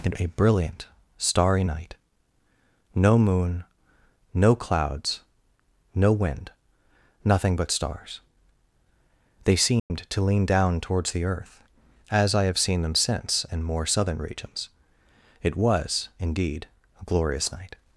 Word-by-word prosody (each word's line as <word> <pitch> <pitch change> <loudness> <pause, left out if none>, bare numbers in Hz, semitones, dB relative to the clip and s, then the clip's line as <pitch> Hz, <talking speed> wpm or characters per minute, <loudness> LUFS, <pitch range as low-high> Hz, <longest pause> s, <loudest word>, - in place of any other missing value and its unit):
It 90 - -2
a 90 - -1
brilliant 90 -1 +1 0.3
starry 95 +2 +3
night; 85 -1 -5 1.0
no 100 +5 +6
moon, 90 -4 +2 0.7
no 105 +6 +6
clouds, - - -2 0.7
no 100 +3 +5
wind, 95 -10 -2 0.7
nothing 100 -2 +3
but 85 -2 -3
stars. - - -4 1.2
They 95 - +5
seemed 90 -4 +1
to 100 - -1
lean 100 0 +2
down 95 -3 +2
towards 90 +1 -2
the 85 -1 -4
earth, 95 -1 -6 0.5
as 105 -1 +3
I 100 - +3
have 95 -1 +1
seen 90 -4 +2
them 80 0 -3
since 80 - +2
in 80 -1 -5
more 80 -1 -4
southern 90 -6 +1
regions. 75 - -8 0.7
It - - -1
was, - - +1
indeed, 85 -3 -4 0.3
a - - -14
glorious 80 -5 0
night. 95 +1 -15
90 Hz, 125 wpm, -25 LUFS, 85-100 Hz, 1.2 s, no